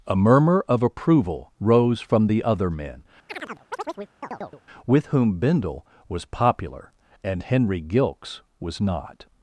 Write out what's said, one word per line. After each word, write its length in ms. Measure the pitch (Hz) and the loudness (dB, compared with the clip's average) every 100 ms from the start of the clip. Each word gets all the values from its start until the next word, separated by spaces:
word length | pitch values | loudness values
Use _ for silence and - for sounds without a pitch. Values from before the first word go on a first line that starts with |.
| - | 0
A 80 | |
murmur 480 | 190 151 269 156 185 - | 2 6 6 6 2 2
of 160 | 120 | 0
approval 680 | 120 - - 165 92 71 - _ | 0 -2 2 2 2 -8 -12 _
rose 420 | 101 117 120 117 | 4 4 4 0
from 260 | - 113 107 | 0 2 4
the 180 | 107 | 2
other 260 | 117 101 95 | 0 0 -2
men, 340 | 78 71 62 _ _ _ 349 302 214 _ 415 330 - 202 _ 240 - 196 - - - | -4 -10 -14 _ _ _ -16 -14 -16 _ -10 -10 -10 -14 _ -14 -12 -14 -16 -20 -14
with 220 | - 139 - | 0 0 2
whom 320 | 139 117 87 | 0 0 0
Bindle 460 | 123 170 90 69 _ _ _ | 0 0 -2 -8 _ _ _
was 160 | 87 | -10
popular 680 | - - 120 - 80 67 - _ _ _ | -10 0 0 0 -10 -14 -20 _ _ _
and 180 | 95 92 | -6 -6
Henry 400 | - 127 113 92 | -2 0 2 -2
Gilkes 640 | 78 113 117 - - - _ _ | -2 0 -2 -4 -18 -18 _ _
was 200 | 87 - | -12 -4
not. 460 | 98 85 - - - _ | -4 -4 -8 -20 -20 _